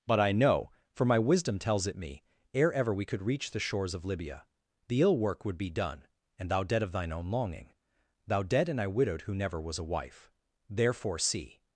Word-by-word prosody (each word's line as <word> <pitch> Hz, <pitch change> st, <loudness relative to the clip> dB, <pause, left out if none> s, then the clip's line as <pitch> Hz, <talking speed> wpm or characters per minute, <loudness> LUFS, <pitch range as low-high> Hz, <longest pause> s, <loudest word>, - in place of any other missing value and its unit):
But 115 Hz, -2 st, +5 dB
I 100 Hz, -1 st, +5 dB
know, 125 Hz, +8 st, +4 dB, 0.2 s
for 130 Hz, -, +1 dB
my 120 Hz, -2 st, +6 dB
wisdom 140 Hz, -, +3 dB
tells 100 Hz, +1 st, +1 dB
it 100 Hz, -, -5 dB
me, -, -, -11 dB, 0.3 s
ere 155 Hz, +6 st, +4 dB
ever 130 Hz, -5 st, +1 dB
we 100 Hz, +1 st, -3 dB
could 100 Hz, +2 st, -5 dB
reach 130 Hz, +7 st, -2 dB
the 110 Hz, -, -4 dB
shores 100 Hz, -3 st, -2 dB
of 95 Hz, -2 st, -8 dB
Libya, 90 Hz, -5 st, -6 dB, 0.4 s
the 125 Hz, +4 st, +2 dB
ill 190 Hz, 0 st, +7 dB
work 105 Hz, -1 st, -2 dB
would 100 Hz, -5 st, -4 dB
be 95 Hz, 0 st, -4 dB
done, 80 Hz, -, -4 dB, 0.3 s
and 90 Hz, -1 st, -8 dB
thou 95 Hz, -1 st, +2 dB
dead 110 Hz, +4 st, +1 dB
of 100 Hz, -, -4 dB
thine 85 Hz, -4 st, -4 dB
own 85 Hz, +3 st, -6 dB
longing, 115 Hz, -9 st, -3 dB, 0.6 s
thou 100 Hz, 0 st, +1 dB
dead 95 Hz, -, +2 dB
and 135 Hz, -8 st, -1 dB
I 100 Hz, -, -1 dB
widowed 95 Hz, -4 st, 0 dB
who 100 Hz, -, -5 dB
never 95 Hz, -4 st, -3 dB
was 80 Hz, 0 st, -5 dB
a 80 Hz, -3 st, -8 dB
wife. 80 Hz, -7 st, -6 dB, 0.4 s
"Therefore 120 Hz, +3 st, 0 dB
see! -, -, 0 dB
100 Hz, 220 wpm, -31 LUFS, 95-120 Hz, 0.6 s, ill